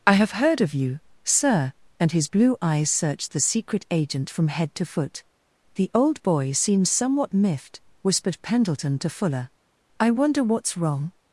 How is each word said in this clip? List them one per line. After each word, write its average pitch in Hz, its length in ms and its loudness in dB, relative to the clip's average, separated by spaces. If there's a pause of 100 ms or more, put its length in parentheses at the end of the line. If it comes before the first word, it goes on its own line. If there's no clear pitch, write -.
"I 202 60 6
have 208 180 4
heard 269 300 0
of 151 120 0
you, 135 260 -4 (240)
sir," 180 500 0 (260)
and 165 120 2
his 160 160 0
blue 233 360 2
eyes 156 280 0
searched - 440 -4
the 143 80 -2
secret - 500 -2
agent 143 380 -2
from 165 180 0
head 151 300 -4
to 180 80 -2
foot. - 380 -6 (520)
"The 190 180 -2
old 285 300 2
boy 139 300 0
seems 190 360 2
somewhat 269 440 -2
miffed," 190 480 -2 (200)
whispered 190 400 -2
Pendleton 165 580 -2
to 165 100 -4
Fuller; 135 420 -4 (480)
"I 226 120 4
wonder 277 320 2
what's 226 340 -2
wrong?" 156 340 -2 (220)